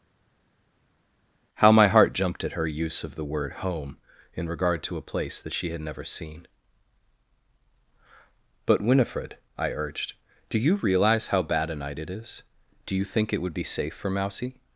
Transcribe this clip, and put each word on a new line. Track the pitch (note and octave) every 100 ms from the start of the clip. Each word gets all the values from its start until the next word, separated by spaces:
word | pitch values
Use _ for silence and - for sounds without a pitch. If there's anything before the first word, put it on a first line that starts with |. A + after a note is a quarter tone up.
| _ _ _ _ _ _ _ _ _ _ _ _ _ _ _ -
How | G#2+
my | A2 G2+
heart | G#2+ G2+
jumped | B1+ F#2 E2+
at | D2+
her | - D#2+
use | D2+ D#2+ -
of | D#2 D2+
the | D2
word | D2 C#2+
"home" | - F#2+ E2 C#2+ C2 _ _ _
in | - E2
regard | E2 F2+ E2+
to | - E2
a | -
place | F#2+ F2 -
that | -
she | - F2
had | E2
never | D#2 D2+
seen. | D2 - D#2+ D#2+ - _ _ _ _ _ _ _ _ _ _ _ _ _ _ _ _ - _ _ _ _ -
"But, | G2+
Winifred," | G#2+ C3+ A#2 - C#2 - _ -
I | D#2+
urged, | D2 D2+ - - - _ _ _
"do | A2
you | C3 G3+
realize | A2 F#2 G#2 A2+ -
how | F#2+
bad | D#2+ D#2+ E2
a | D2+
night | C#2+ D2
it | D#2+
is? | G2+ A2+ - - _ _ _ -
Do | G2
you |
think | G2 A2 G#2+
it | F#2+
would | F2
be | D#2+
safe | E2+ - D2+
for | - F#2+
Mousie?" | G2 G2 - B2+ - _